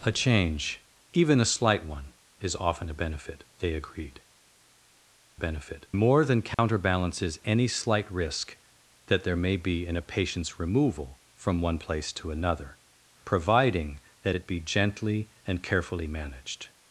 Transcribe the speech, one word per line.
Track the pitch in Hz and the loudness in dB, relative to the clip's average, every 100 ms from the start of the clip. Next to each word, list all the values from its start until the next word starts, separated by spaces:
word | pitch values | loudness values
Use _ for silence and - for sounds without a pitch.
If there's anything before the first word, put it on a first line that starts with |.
"A | - | 0
change, | - 135 110 87 76 - - _ _ _ | 2 4 4 4 0 -6 -8 _ _ _
even | 170 156 139 | 2 6 6
a | 113 | 4
slight | - 117 104 | 2 4 2
one, | 80 71 71 - _ _ | 0 -10 -12 -18 _ _
is | 92 | -6
often | - 90 82 85 | 0 0 0 -6
a | |
benefit," | 78 82 76 - - - _ | -4 -4 -4 -10 -16 -20 _
they | 87 | -4
agreed; | 78 - - 73 - _ _ _ _ _ _ _ _ _ _ _ - | -4 -6 -10 -12 -14 _ _ _ _ _ _ _ _ _ _ _ -6
"benefit | 85 78 - 80 - 98 | -6 -6 -10 -16 -6 2
more | 113 143 | 6 6
than | 143 120 | 6 2
counterbalances | - - 117 107 92 92 90 - 90 80 | 2 0 2 2 2 2 0 -2 -4 -4
any | - 110 120 | 0 2 2
slight | - 117 107 98 | -2 0 0 0
risk | 90 80 - - - _ _ _ _ - | -4 -4 -4 -10 -14 _ _ _ _ 0
that | 95 | 0
there | 92 87 | 2 0
may | 90 98 | 2 0
be | 90 85 85 | 0 -2 -2
in | 85 | -4
a | |
patient's | - - 87 90 82 - | -2 -2 -2 -2 -6 -6
removal | 85 117 143 78 65 - _ _ | 0 2 2 -2 -10 -14 _ _
from | - 87 | -2 2
one | 85 82 | 0 -2
place | - 78 76 | -4 -4 -4
to | - - | -8 -8
another, | 76 87 78 71 - _ _ _ _ | -2 0 -2 -6 -18 _ _ _ _
providing | - 95 82 117 131 90 76 71 _ _ | -2 0 4 4 4 0 -4 -10 _ _
that | 98 | -2
it | 90 - | -2 -4
be | 87 | -6
gently | 80 104 101 101 107 107 107 _ - | -2 2 2 0 -2 -2 -4 _ -4
and | 90 | -4
carefully | - 95 85 87 80 | 0 0 0 -6 -6
managed." | 78 73 67 - - - _ _ | -6 -8 -10 -12 -14 -16 _ _